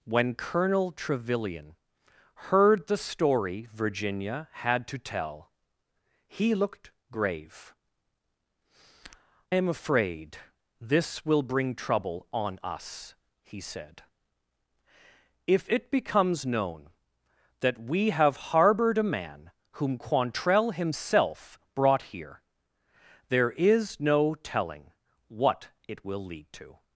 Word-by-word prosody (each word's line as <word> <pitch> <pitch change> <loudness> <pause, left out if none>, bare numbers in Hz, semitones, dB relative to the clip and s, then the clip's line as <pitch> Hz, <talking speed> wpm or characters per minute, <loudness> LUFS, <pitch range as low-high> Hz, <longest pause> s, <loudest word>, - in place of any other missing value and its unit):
When 120 +2 +2
Colonel 185 +7 0
Trevilian 115 - -4 0.7
heard 200 +2 +6
the 205 -1 +1
story 120 - -1
Virginia 105 +5 -4
had 120 0 -1
to 135 - -7
tell 120 - -8 0.8
he 220 +3 0
looked 200 -1 -3 0.2
grave. 90 -8 -5 1.8
am 185 -1 +2
afraid 85 - -1 0.4
this 150 +6 0
will 150 -1 +4
bring 130 0 -1
trouble 85 -3 -3
on 105 -5 -4
us," - - -10 0.3
he - - -14
said.'' - - -12 1.4
If 190 +1 +3
it 235 +3 0
becomes 185 - +1
known 90 - -3 0.7
that 125 -2 +2
we 175 - 0
have 150 -3 +2
harbored 220 +6 +6
a 215 -2 +1
man 80 -1 -7 0.2
whom 135 -4 -3
Quantrell 180 - +2
himself 165 - 0 0.2
brought 135 -6 +2
here, 75 -5 -14 0.9
there 125 -1 +3
is 205 +1 +3
no 150 +1 +3
telling 80 - -6 0.4
what - - 0 0.2
it - - -12
will 100 0 -7
lead 80 -4 -14
to. - - -18
130 Hz, 105 wpm, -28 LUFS, -, 1.8 s, heard